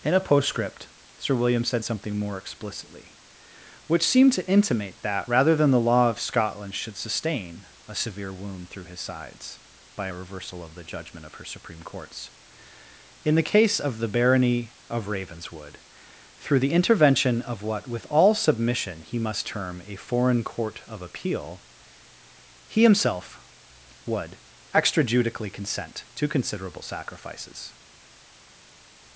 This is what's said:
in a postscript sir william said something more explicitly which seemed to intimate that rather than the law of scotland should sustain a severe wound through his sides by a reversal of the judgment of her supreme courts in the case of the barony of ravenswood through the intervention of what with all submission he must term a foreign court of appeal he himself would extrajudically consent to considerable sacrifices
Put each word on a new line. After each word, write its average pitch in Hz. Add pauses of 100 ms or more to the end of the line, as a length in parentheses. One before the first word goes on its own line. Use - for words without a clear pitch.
in 160
a 185
postscript - (320)
sir -
william 120
said 117
something 104
more 104
explicitly - (720)
which 165
seemed 254
to -
intimate 117
that 101
rather 139
than 147
the 127
law 120
of 113
scotland 101
should -
sustain 101 (240)
a 90
severe 98
wound 92
through 95
his 90
sides - (380)
by 95
a 92
reversal 90
of 80
the 87
judgment 80
of 78
her 87
supreme -
courts - (920)
in 156
the 160
case 214
of 120
the 113
barony 123 (180)
of 113
ravenswood 85 (640)
through 139
the 139
intervention 147
of 113
what 107
with 117
all 180
submission 117
he 120
must 110
term 90
a 104
foreign 123
court 110
of 104
appeal 90 (1040)
he -
himself 135 (680)
would 92 (360)
extrajudically 113
consent 95 (140)
to 147
considerable 95
sacrifices - (1400)